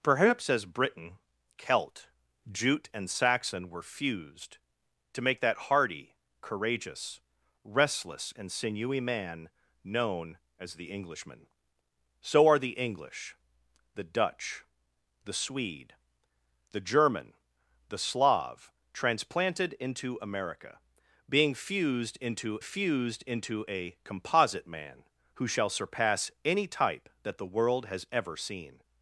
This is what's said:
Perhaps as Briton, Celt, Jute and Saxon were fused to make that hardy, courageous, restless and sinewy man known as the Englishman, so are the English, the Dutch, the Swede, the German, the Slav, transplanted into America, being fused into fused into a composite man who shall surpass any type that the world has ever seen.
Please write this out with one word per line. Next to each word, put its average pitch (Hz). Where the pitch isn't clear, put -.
Perhaps 160
as 113
Briton, 90
Celt, -
Jute 123
and 98
Saxon 120
were 85
fused 82
to 131
make 127
that -
hardy, 113
courageous, -
restless 110
and 98
sinewy 117
man 95
known 95
as 90
the 82
Englishman, 85
so 151
are 151
the 127
English, 95
the 101
Dutch, -
the 101
Swede, 90
the 104
German, 104
the 101
Slav, 104
transplanted 175
into 127
America, 98
being 143
fused 135
into 117
fused 135
into 113
a 90
composite 104
man 76
who 127
shall 110
surpass -
any 190
type 104
that 101
the 92
world 117
has 95
ever 87
seen. 76